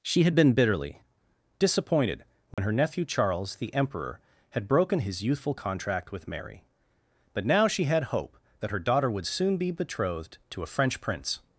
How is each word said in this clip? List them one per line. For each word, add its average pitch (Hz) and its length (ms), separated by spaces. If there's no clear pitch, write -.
She - 200
had 165 120
been 147 200
bitterly. 98 480
disappointed 160 640
when - 140
her 107 80
nephew, 156 320
Charles, 95 520
the - 180
Emperor, 92 460
had 101 160
broken 175 320
his 98 220
youthful 139 320
contract 95 560
with - 180
Mary, - 360
but 98 120
now 202 220
she 196 160
had 151 200
hope 90 340
that 104 120
her 101 80
daughter 123 320
would 95 140
soon 190 320
be 180 140
betrothed 92 680
to 90 120
a 80 120
French 131 280
prince. 80 400